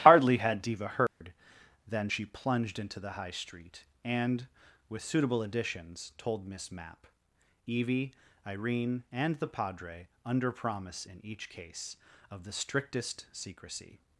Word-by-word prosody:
Hardly 145 -6 +14
had 110 -3 +2
Diva 115 +1 -1
heard, 85 +2 +1 0.6
than 105 -1 0
she 105 +1 +1
plunged 115 -2 0
into 100 -1 -6
the 100 0 -6
High 95 -2 -6
Street, 85 -4 -8 0.2
and, 120 +1 +2 0.4
with 110 0 -7
suitable 130 -7 +3
additions, 95 -6 -3
told 110 -5 -2
Miss 95 -1 -7
Mapp, 85 -3 -13 0.6
Evie, 125 +3 +2 0.3
Irene 120 +4 0
and 150 +6 +2
the 155 - 0
Padre 90 - -5 0.2
under 125 0 +2
promise 100 -8 -4
in 95 +2 -13
each 110 -1 -8
case, - - -8 0.3
of 100 -3 -12
the 105 - -11
strictest 135 +1 -1
secrecy. - - -9
110 Hz, 135 wpm, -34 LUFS, 95-125 Hz, 0.6 s, Hardly